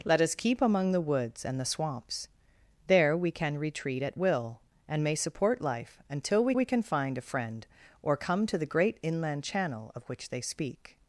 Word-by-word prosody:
Let 160 0 +5
us 165 0 +4
keep 245 +7 +1
among 195 -6 +4
the 180 -1 +3
woods 135 -7 -2
and 130 0 -3
the 130 - -3
swamps. 135 -2 -3 0.6
There 165 -4 +7
we 175 -1 0
can 150 -4 -2
retreat 145 -3 -4
at 140 - -3
will, 120 -11 0 0.3
and 155 +1 -1
may 150 0 +2
support 195 +10 +1
life 120 -2 -5
until 145 +10 +2
we 260 +2 +3
we 255 0 +3
can 250 -1 +1
find 140 - -1
a 125 - -9
friend, 115 -5 -5 0.3
or 145 -2 +2
come 190 +8 0
to 195 - 0
the 155 - -2
great 170 +9 +2
inland 160 -3 -2
channel 140 - -3
of 120 0 -14
which 125 - -8
they 125 - -5
speak. 120 - -6
155 Hz, 200 wpm, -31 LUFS, 130-185 Hz, 0.6 s, There